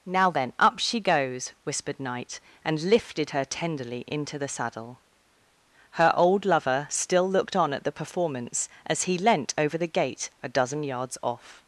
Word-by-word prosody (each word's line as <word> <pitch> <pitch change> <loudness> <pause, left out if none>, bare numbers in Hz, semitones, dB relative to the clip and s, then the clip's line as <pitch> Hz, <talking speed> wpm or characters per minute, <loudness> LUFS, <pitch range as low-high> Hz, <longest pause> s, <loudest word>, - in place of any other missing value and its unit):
'Now 185 0 +3
then 130 -6 -2
up - - +6
she 235 - +2
goes!' 135 - +1
whispered 145 -1 -4
Knight, 125 -2 -7 0.3
and 155 -1 0
lifted 180 -6 +2
her 140 -2 -1
tenderly 130 -6 -5
into 150 -1 -5
the 140 -1 -4
saddle. 120 0 -7 0.9
Her 165 0 +6
old 185 +4 +5
lover 145 -6 +2
still 180 0 +2
looked 190 0 0
on 160 -5 +3
at 130 - -4
the 145 - -3
performance 155 -6 -3 0.2
as 160 -1 +1
he 185 -1 0
leant 225 +3 +3
over 155 +1 +1
the 175 +1 -2
gate 145 -5 -2
a 140 - -6
dozen 135 +3 0
yards 130 -1 -5
off. 120 - -6
150 Hz, 170 wpm, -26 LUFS, 130-175 Hz, 0.9 s, up